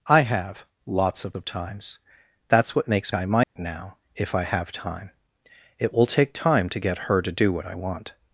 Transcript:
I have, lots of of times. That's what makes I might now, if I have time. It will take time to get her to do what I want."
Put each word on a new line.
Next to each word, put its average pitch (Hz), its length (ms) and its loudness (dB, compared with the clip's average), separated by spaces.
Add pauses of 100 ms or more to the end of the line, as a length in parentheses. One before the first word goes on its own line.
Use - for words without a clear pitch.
I 156 140 8
have, 98 440 -4 (220)
lots 95 380 0
of 95 100 -12
of 92 100 -10
times. 92 540 -8 (500)
That's - 260 4
what - 120 0
makes 104 260 0
I 92 120 -2
might 113 340 0
now, 85 380 -10 (180)
if - 180 -4
I 90 120 0
have 87 260 -4
time. 92 400 -10 (720)
It 117 120 -2
will 117 140 6
take - 260 2
time 123 360 2
to 107 100 -6
get 92 300 -4
her 95 120 4
to 90 100 -4
do 98 200 2
what 82 160 -6
I 95 80 -10
want." 92 400 -8 (180)